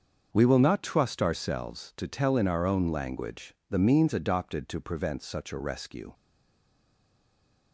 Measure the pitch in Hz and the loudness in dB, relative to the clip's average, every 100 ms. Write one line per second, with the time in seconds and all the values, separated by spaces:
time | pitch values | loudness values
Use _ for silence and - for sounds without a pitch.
0 | _ _ _ 101 123 131 139 196 - 165 | _ _ _ 4 6 8 6 4 0 0
1 | 127 - 90 78 - 65 58 58 - - | 0 0 -2 0 -4 -4 -6 -12 -18 -10
2 | 95 - 135 131 98 85 90 95 87 76 | -8 -2 0 2 2 2 0 0 0 -2
3 | 67 64 58 60 - _ _ 98 101 147 | -4 -6 -8 -10 -20 _ _ 2 4 4
4 | 160 101 82 92 - 76 65 82 - 80 | 4 0 0 -2 -2 -6 -6 -8 -6 -4
5 | 82 67 - 80 - 69 71 62 - 62 | -4 -4 -6 -10 -8 -6 -6 -8 -10 -12
6 | 52 - _ _ _ _ _ _ _ _ | -14 -18 _ _ _ _ _ _ _ _
7 | _ _ _ _ _ _ _ | _ _ _ _ _ _ _